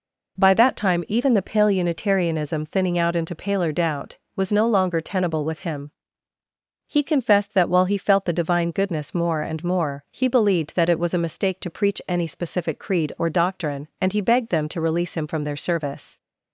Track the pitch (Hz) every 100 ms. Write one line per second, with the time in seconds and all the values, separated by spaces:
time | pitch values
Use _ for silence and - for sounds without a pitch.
0 | _ _ _ - 190 - 247 - 202 175
1 | - 220 269 226 - 214 208 190 175 165
2 | 208 196 170 160 147 156 156 190 185 175
3 | 170 170 165 175 202 202 170 151 170 143
4 | - - _ - 190 208 226 208 185 170
5 | - 190 175 160 151 156 175 147 143 _
6 | _ _ _ _ _ _ _ _ _ 285
7 | 285 285 - 208 - 196 175 180 185 202
8 | - 196 - 170 165 175 170 165 196 160
9 | 147 170 170 156 151 156 175 185 151 139
10 | _ - 254 247 208 180 151 - 170 165
11 | 170 175 165 - 190 185 170 - 202 -
12 | - 180 165 - 165 180 165 147 - 185
13 | 156 - 170 165 175 - 156 143 151 _
14 | 185 208 190 240 226 160 151 175 160 165
15 | 175 170 151 160 147 143 - 165 143 151
16 | - - _ _ _